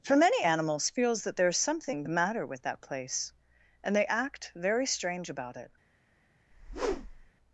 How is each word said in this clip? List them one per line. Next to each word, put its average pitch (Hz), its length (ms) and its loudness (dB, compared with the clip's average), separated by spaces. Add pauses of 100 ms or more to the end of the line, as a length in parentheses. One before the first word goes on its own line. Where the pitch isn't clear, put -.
For 277 120 4
many 370 280 6
animals 160 480 2
feels 240 340 0
that 190 120 -4
there's 180 220 4
something 285 480 -2
the 151 60 -6
matter 175 360 2
with 131 200 -10
that 131 180 -6
place, - 520 -6 (500)
and 202 120 0
they 208 120 4
act 247 480 -4
very 214 320 0
strange 180 420 -4
about 131 280 -8
it. 120 140 -14 (1800)